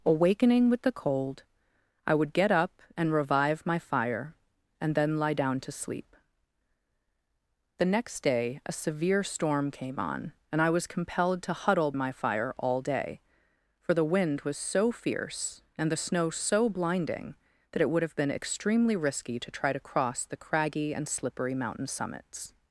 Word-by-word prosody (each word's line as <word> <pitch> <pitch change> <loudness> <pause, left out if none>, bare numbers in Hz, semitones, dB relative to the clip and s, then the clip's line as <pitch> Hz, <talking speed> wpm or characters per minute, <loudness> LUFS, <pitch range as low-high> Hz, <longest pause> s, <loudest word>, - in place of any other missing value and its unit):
Awakening 240 +9 +6
with 245 0 +2
the 260 - +3
cold, 135 - -3 0.6
I 155 - +5
would 150 -1 +1
get 190 +4 +4
up 170 0 +3 0.2
and 165 -2 +1
revive 150 +2 +2
my 170 0 +2
fire, 135 0 -2 0.4
and 155 -1 -1
then 150 +1 +2
lie 150 0 +1
down 130 -2 0
to 145 - -10
sleep. - - -8 1.6
The 175 - +3
next 215 +6 0
day 125 -1 +1
a - - -5
severe 175 +4 0
storm 145 -6 0
came 130 -1 -8
on, 170 - -4 0.2
and 155 - +1
I 160 +1 +5
was 175 +1 +1
compelled 180 +1 -1
to 175 - -2
huddle 170 -5 +2
my 130 -1 -1
fire 130 -2 -1
all 125 0 0
day, - - -3 0.6
for 175 - +1
the 165 -1 +3
wind 160 -3 +2
was 145 -1 -4
so 205 +10 +2
fierce - - -4 0.2
and 160 0 +1
the 160 -1 0
snow 170 -3 +1
so 210 +8 +2
blinding 175 -4 -2 0.4
that - - -1
it - - +5
would 165 +1 +2
have 160 -2 -4
been 145 -1 +1
extremely 225 +5 +1
risky 135 -6 -2
to - - -9
try 140 - 0
to 140 - -3
cross 125 -1 -1
the - - -10
craggy 155 -2 -1
and 145 +1 -5
slippery 130 -1 -2
mountain 130 +1 -4
summits. - - -7
155 Hz, 170 wpm, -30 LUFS, 140-175 Hz, 1.6 s, Awakening